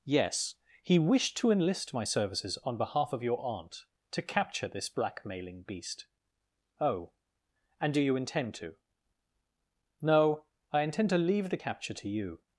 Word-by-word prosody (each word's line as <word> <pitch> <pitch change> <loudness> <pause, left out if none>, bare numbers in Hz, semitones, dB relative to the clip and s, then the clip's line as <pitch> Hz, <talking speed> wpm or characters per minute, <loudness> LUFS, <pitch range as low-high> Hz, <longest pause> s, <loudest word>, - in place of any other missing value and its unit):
"Yes. - - +2 0.3
He 180 -1 +6
wished 185 +11 +4
to 235 - +5
enlist 190 -5 +2
my 120 -4 -2
services 100 -2 -1
on 125 -4 -3
behalf 145 -1 0
of 135 -3 -3
your 120 0 0
aunt 105 -10 -7 0.3
to - - -2
capture - - -1
this - - -5
blackmailing 90 -1 -6
beast." 95 -3 -8 0.7
"Oh; - - -1 0.7
and 150 -1 +1
do 145 - +5
you 135 -2 +3
intend 130 -3 -2
to?" 80 -1 -10 1.2
"No. 155 0 +5 0.3
I 150 - +4
intend 155 +9 +1
to 180 - +4
leave 185 +3 +2
the - - -1
capture - - -5
to - - -8
you." 100 -5 -5
140 Hz, 155 wpm, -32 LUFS, 100-165 Hz, 1.2 s, He